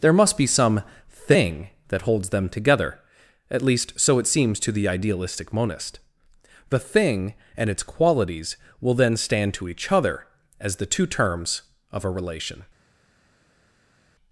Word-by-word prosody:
There 155 Hz, +2 st, +7 dB
must 210 Hz, +2 st, +6 dB
be 140 Hz, -, +2 dB
some 115 Hz, -4 st, +4 dB, 0.3 s
thing 85 Hz, +3 st, +2 dB, 0.2 s
that 95 Hz, -, -3 dB
holds 105 Hz, -5 st, 0 dB
them 100 Hz, -3 st, -1 dB
together. 120 Hz, +7 st, +2 dB, 0.5 s
(At 130 Hz, 0 st, -2 dB
least 125 Hz, -2 st, +1 dB
so 140 Hz, -5 st, +5 dB
it 110 Hz, -, +1 dB
seems 115 Hz, -10 st, +2 dB
to 115 Hz, -, 0 dB
the 105 Hz, -2 st, -1 dB
Idealistic 90 Hz, +1 st, -3 dB
Monist.) 115 Hz, -1 st, -4 dB, 0.7 s
The 130 Hz, -, +2 dB
thing 115 Hz, -, +1 dB, 0.2 s
and 115 Hz, -1 st, -1 dB
its 100 Hz, -, -2 dB
qualities 90 Hz, -, 0 dB, 0.2 s
will 125 Hz, 0 st, +1 dB
then 120 Hz, -3 st, +4 dB
stand 105 Hz, -2 st, 0 dB
to 90 Hz, -, -7 dB
each 85 Hz, -, -7 dB
other -, -, +1 dB, 0.3 s
as 100 Hz, -2 st, -3 dB
the 100 Hz, -, -5 dB
two 185 Hz, -, +1 dB
terms 85 Hz, -, -1 dB, 0.3 s
of -, -, -8 dB
a 95 Hz, -, -2 dB
relation. 90 Hz, -4 st, -7 dB
105 Hz, 150 wpm, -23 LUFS, 95-130 Hz, 0.7 s, There